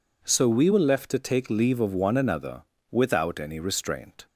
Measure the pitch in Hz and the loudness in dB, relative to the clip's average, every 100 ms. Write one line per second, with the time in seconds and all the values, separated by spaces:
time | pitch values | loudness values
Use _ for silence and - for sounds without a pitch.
0 | _ _ - - 127 113 170 208 147 135 | _ _ -4 2 4 4 4 4 2 0
1 | - 131 - 131 127 110 120 123 107 92 | -2 -6 -2 -4 0 0 0 2 0 0
2 | 95 127 127 80 67 64 _ _ _ 113 | 0 2 0 -2 -6 -14 _ _ _ 0
3 | 127 85 82 82 76 80 92 - - 69 | 2 0 -2 -6 -10 -8 -6 -6 -6 -8
4 | - - - | -10 -20 -20